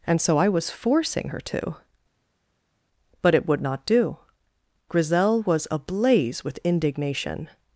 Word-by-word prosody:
and 170 Hz, -1 st, +2 dB
so 165 Hz, -1 st, +4 dB
I 195 Hz, +7 st, +4 dB
was 170 Hz, -4 st, 0 dB
forcing 310 Hz, +7 st, -1 dB
her -, -, -8 dB
to" -, -, -6 dB, 1.5 s
But 175 Hz, -2 st, +5 dB
it -, -, +3 dB
would 150 Hz, -2 st, 0 dB
not 135 Hz, 0 st, -5 dB
do. 235 Hz, +2 st, +2 dB, 0.7 s
Grizel 175 Hz, +7 st, +2 dB
was 165 Hz, -6 st, 0 dB
ablaze 180 Hz, -, +1 dB
with 145 Hz, -, -8 dB
indignation. 145 Hz, -5 st, -2 dB
170 Hz, 130 wpm, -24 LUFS, 150-205 Hz, 1.5 s, But